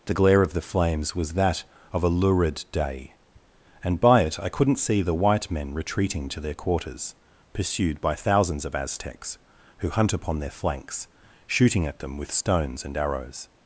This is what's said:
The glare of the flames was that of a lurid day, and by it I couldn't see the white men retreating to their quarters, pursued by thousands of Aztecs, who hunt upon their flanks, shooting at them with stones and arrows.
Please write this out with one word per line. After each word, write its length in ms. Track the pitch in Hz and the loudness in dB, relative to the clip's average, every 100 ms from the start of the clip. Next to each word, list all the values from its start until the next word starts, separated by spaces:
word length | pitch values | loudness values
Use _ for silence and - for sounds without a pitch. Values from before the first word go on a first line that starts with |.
The 80 | - | -2
glare 320 | 90 95 98 | 4 6 6
of 100 | 92 | 4
the 80 | 87 | 0
flames 540 | - 92 85 80 76 | -2 0 2 0 -2
was 180 | 90 78 | -4 -4
that 320 | 87 95 85 - - - | 0 0 0 -8 -20 -6
of 120 | 90 | 0
a 60 | 87 | 2
lurid 560 | 87 95 92 82 71 - | 4 4 4 2 -2 -8
day, 440 | 85 71 67 65 _ _ - _ _ _ - | -4 -4 -6 -14 _ _ -20 _ _ _ -8
and 160 | 90 87 | -2 4
by 240 | 120 123 | 6 6
it 160 | 80 - | 4 -2
I 100 | 92 | -6
couldn't 280 | - 139 - | 0 2 2
see 240 | - 104 | 2 2
the 140 | 90 | 2
white 360 | 82 101 104 - | 2 4 2 0
men 220 | 80 71 | -6 -4
retreating 560 | 73 - - 101 80 69 | -6 -4 -2 -2 -2 -6
to 120 | 78 | -6
their 120 | 76 | -8
quarters, 600 | 73 - 85 76 62 - - _ _ _ | -6 -2 -2 -2 -10 -14 -14 _ _ _
pursued 480 | - 92 - 87 76 | -6 -4 0 -2 0
by 140 | 80 | -2
thousands 500 | 76 - 101 87 73 | -2 2 2 2 -2
of 100 | 73 | -4
Aztecs, 640 | 69 67 - - - - - _ _ - _ | -6 -6 -8 -12 -12 -14 -16 _ _ -20 _
who 100 | 87 | -4
hunt 240 | 110 107 | 0 0
upon 260 | 87 - 78 | 0 -2 -4
their 120 | 71 | -4
flanks, 560 | - 85 69 - - - _ - - - | -4 -4 -4 -10 -14 -14 _ -20 -20 -6
shooting 400 | - 123 98 76 | 4 4 4 -2
at 140 | - | -4
them 160 | 69 71 | -10 -8
with 140 | 73 | -6
stones 540 | - - 90 71 64 | -4 0 2 0 -6
and 120 | 73 71 | -6 -4
arrows. 520 | 73 67 65 - - _ | -2 -2 -6 -14 -20 _